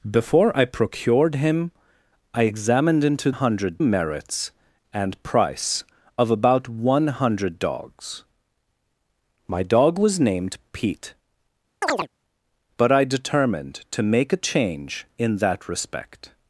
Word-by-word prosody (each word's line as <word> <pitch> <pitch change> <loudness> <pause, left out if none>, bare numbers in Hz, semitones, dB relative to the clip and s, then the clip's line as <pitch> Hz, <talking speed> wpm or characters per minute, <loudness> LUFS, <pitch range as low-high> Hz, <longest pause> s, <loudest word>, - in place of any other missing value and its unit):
Before 115 - +3
I 130 - +6
procured 125 +5 +1
him 155 +4 0 0.6
I 115 0 +2
examined 120 +9 +2
into 145 -1 +1
hundred 110 -10 -2
merits, 80 -7 -1 0.4
and 100 -1 -5
price, - - 0 0.3
of 120 -1 +2
about 125 +3 +3
one 130 +6 +1
hundred 105 - -2
dogs. - - -7 1.3
My 90 +1 -2
dog 145 - +4
was 205 -5 +3
named 95 -5 0
Pete, - - -5 1.7
but 120 +2 +5
I 135 0 +6
determined 130 - -2
to - - -2
make 120 - +2
a 190 - +2
change 75 - -2
in 115 -3 0
that - - -1
respect. - - -8
120 Hz, 115 wpm, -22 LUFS, 100-140 Hz, 1.7 s, I